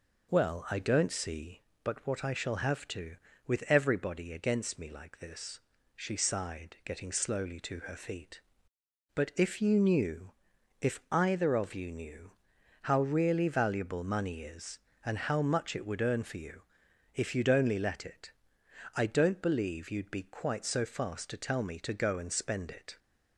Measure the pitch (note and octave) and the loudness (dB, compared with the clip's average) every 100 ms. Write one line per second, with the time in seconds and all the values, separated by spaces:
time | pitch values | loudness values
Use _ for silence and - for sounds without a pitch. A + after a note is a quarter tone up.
0 | _ _ _ F3+ F#2+ E2+ - G2 F#2+ C3 | _ _ _ 4 4 -2 -2 0 4 4
1 | F3 - - D#2+ D#2+ E2 _ _ - - | 4 -2 -4 -6 -8 -14 _ _ -6 -4
2 | - C3 C3+ C3 C3 G#2 B2+ C#3+ - G2+ | -4 -4 -4 -4 -2 0 0 -2 -4 -8
3 | E2 E2+ - - - B2 - D3 C#3 G#2 | -8 -12 -20 -18 -2 -2 6 4 6 0
4 | G2 E2+ E2+ E2 B2 A#2+ - - D#2 D2 | 0 -6 -8 -4 0 0 -2 -8 -10 -12
5 | D2+ - E2 - - - _ _ _ - | -16 -14 -14 -12 -12 -14 _ _ _ -12
6 | - G2+ - G2+ F2 D#2+ E2 - - F2+ | -6 -2 0 0 -4 -8 -14 -14 -10 -8
7 | F#2 - - G#2 F#2+ E2+ - F2 - F2 | -4 -2 0 0 -2 -6 -8 -8 -8 -10
8 | - F#2 D2+ - _ _ _ _ _ _ | -8 -10 -10 -20 _ _ _ _ _ _
9 | _ - C#3+ - F#3 - G#3 G#3 G3 E3+ | _ -2 0 2 0 2 4 6 8 6
10 | F2+ D#2 F#2 _ _ _ _ _ C3+ - | 2 -2 -12 _ _ _ _ _ -2 -2
11 | _ D#3+ F#3 F#3 E3+ A#2+ G2 F#2+ F2+ E2 | _ 2 4 4 4 4 0 -4 -6 -6
12 | D#2 D2+ E2 _ _ _ _ _ - C#3 | -10 -12 -18 _ _ _ _ _ 2 2
13 | C#3 D#3 E3 E3+ E3+ C3+ A2+ G2 F2+ F2+ | 4 4 4 4 2 4 2 2 -2 -4
14 | F2+ G#2 F#2+ E2 D2+ E2 - - _ _ | 0 0 0 -4 -10 -12 -14 -14 _ _
15 | - G#2+ - D3+ C#3+ E3 - - G#2 G#2 | -4 -4 0 2 4 2 0 -6 -4 0
16 | A#2 A#2+ A2 F#2 D2+ F2 _ _ _ _ | 2 2 -2 -10 -10 -14 _ _ _ _
17 | _ - A#2+ B2+ A#2+ C3+ B2+ G2+ G2 F2+ | _ -4 0 2 6 6 6 2 0 -2
18 | - - - _ _ _ _ - - - | -12 -14 -20 _ _ _ _ -18 -8 -2
19 | A2+ C#3+ E3 F#3 E3+ C#3 F#2+ E2 E2+ G#2 | 2 4 4 4 0 2 0 -4 -4 -6
20 | F#2+ G2 F#2 - D3+ A2 - B2+ A#2 - | -4 -8 -8 -6 -4 -2 -2 -2 -2 -2
21 | A2 F2 - - - C3 G2+ E2 - G#2 | -4 -4 -10 -10 -4 -2 -2 -4 -6 0
22 | A2 F#2 F2 - - G2+ E2+ - - - | 0 0 -2 -4 -2 -4 -4 -12 -16 -20
23 | _ _ _ | _ _ _